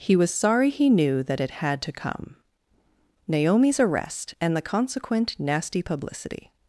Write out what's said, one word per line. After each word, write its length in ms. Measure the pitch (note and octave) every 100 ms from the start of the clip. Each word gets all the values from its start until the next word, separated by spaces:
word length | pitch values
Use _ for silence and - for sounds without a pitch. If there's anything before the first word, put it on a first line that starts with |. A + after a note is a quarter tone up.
He 140 | -
was 180 | F#3 F3
sorry 380 | - G#3+ A#3 C#4
he 180 | C#4 C#4+
knew 320 | G#3 D3 C3+
that 180 | C3 C3+
it 220 | C3 -
had 180 | D3 C#3
to 80 | -
come: 460 | - - - - - _ _ _ _ _ _ _ _ -
Naomi's 520 | D#3 D#3 G#3+ C#4 C#4
arrest 540 | A#3 B2+ - - - -
and 160 | E3 D#3+
the 40 |
consequent 720 | - G#3 B3+ C4 - A3+ A3+ -
nasty 460 | C#3+ D3 - F#3
publicity. 720 | - D3+ - - - - - _